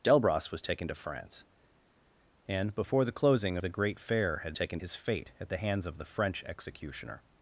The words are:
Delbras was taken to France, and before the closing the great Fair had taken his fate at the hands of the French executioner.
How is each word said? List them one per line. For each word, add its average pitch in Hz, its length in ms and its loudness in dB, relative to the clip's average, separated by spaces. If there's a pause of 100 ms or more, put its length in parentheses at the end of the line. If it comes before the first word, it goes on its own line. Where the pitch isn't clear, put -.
Delbras 110 480 6
was 82 100 -6
taken 87 260 -2
to 73 80 -4
France, - 480 -10 (1000)
and 98 300 -2
before 131 300 2
the 117 80 -2
closing 110 500 4
the 95 60 -2
great 101 300 0
Fair 98 400 0
had 80 180 -8
taken 85 260 -4
his 90 180 -6
fate - 440 -4
at 92 100 -10
the 92 80 -2
hands 101 300 0
of 82 120 -6
the 78 80 -10
French 98 400 -2
executioner. 67 760 -10 (200)